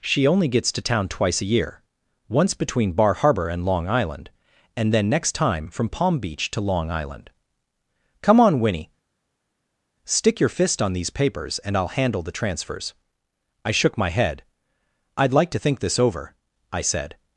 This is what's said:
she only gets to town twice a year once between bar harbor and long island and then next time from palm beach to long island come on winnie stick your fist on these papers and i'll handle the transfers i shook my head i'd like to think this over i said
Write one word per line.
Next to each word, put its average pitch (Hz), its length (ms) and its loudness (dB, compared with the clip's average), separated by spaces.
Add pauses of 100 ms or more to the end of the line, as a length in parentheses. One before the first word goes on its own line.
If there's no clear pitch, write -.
she - 220 0
only 175 220 4
gets 117 240 0
to 101 100 -4
town 107 260 -2
twice - 340 0
a 98 80 -6
year 107 340 0 (440)
once 151 280 2
between 113 380 -2
bar 104 200 4
harbor 92 340 2
and 87 160 -4
long 90 240 0
island 98 440 -4 (440)
and 110 160 0
then 107 180 2
next 156 240 -2
time 87 360 -2
from 113 220 -6
palm 175 320 -2
beach 82 300 -8
to 123 100 -6
long 90 280 -2
island 73 420 -8 (920)
come 220 180 6
on 185 220 6
winnie 92 300 0 (1160)
stick - 340 0
your 135 100 4
fist - 320 0
on 95 120 0
these 87 160 -4
papers 80 500 -4
and 101 160 -4
i'll 92 120 0
handle 113 340 -2
the 82 100 -8
transfers - 600 -6 (720)
i 110 60 0
shook - 260 2
my 98 100 2
head 82 360 0 (760)
i'd 135 160 2
like 170 180 2
to - 80 -2
think 143 220 0
this - 200 -2
over 90 360 0 (360)
i 87 120 -4
said 78 340 -4 (200)